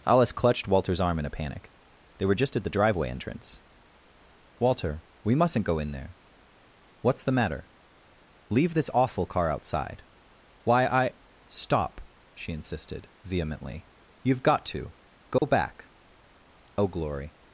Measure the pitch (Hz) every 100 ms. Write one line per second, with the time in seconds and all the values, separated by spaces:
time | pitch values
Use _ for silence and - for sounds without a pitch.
0 | - 123 120 - 123 123 - 95 90 90
1 | 90 82 71 - 76 - - - - -
2 | - - 98 101 147 120 87 98 107 90
3 | 67 64 - - - - - - _ _
4 | _ _ - - - - 123 127 82 76
5 | - _ 104 135 175 123 87 82 73 67
6 | 80 - - - - _ _ _ _ _
7 | 120 - - 131 110 71 - - _ _
8 | - _ _ - _ 110 170 160 143 123
9 | 127 - 87 92 85 71 - 80 - -
10 | - - _ - _ - - 123 127 127
11 | 131 - - - - - - - 82 -
12 | - - _ - - 78 - - - -
13 | - - 92 90 78 73 67 - - -
14 | - _ 127 127 156 147 - 71 - -
15 | - _ - - 151 110 64 - - _
16 | _ - _ _ _ _ - - 101 87
17 | 76 71 73 _ -